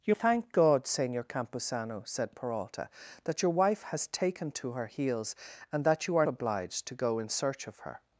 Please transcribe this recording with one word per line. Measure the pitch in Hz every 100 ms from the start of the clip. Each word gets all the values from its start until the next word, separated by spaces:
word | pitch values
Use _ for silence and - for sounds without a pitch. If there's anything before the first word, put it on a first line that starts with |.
"You | -
thank | 208 226 233 226
God, | - 160 139
Señor | - - 127 123
Campuzano," | 117 135 120 123 - 123 113 107 -
said | - 113
Peralta, | - 123 113 95 - - - - -
"that | - 156
your | 180
wife | 170 196 214
has | - 156 -
taken | - 185 180 156
to | - 127
her | 127 110
heels, | - 135 117 107 - - - -
and | 151
that | 151 160 -
you | 170
are | 151
obliged | 127 117 104 90 - -
to |
go | 123 120 113
in | 110
search | - 139 135 -
of | -
her." | - - _